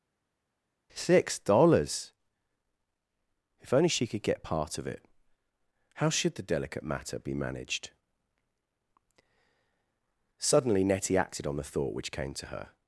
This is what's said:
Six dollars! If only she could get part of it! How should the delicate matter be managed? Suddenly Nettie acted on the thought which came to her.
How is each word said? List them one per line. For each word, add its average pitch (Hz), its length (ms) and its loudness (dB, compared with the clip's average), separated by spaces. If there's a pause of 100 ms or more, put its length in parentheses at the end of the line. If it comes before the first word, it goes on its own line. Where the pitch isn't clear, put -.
(920)
Six - 460 2
dollars! 110 720 4 (1500)
If - 140 -4
only 156 160 4
she 123 180 0
could 107 160 -6
get - 200 -2
part 78 380 -4
of 67 80 -8
it! - 180 -10 (880)
How 151 140 0
should 156 260 -2
the 98 80 -10
delicate 71 400 -4
matter 69 360 -6
be 69 160 -6
managed? 64 560 -6 (2500)
Suddenly 117 440 4
Nettie 92 340 2
acted - 300 -2
on 71 100 -2
the 71 60 -4
thought 69 320 -4
which - 160 -8
came 69 240 -6
to - 120 -10
her. 50 220 -12 (180)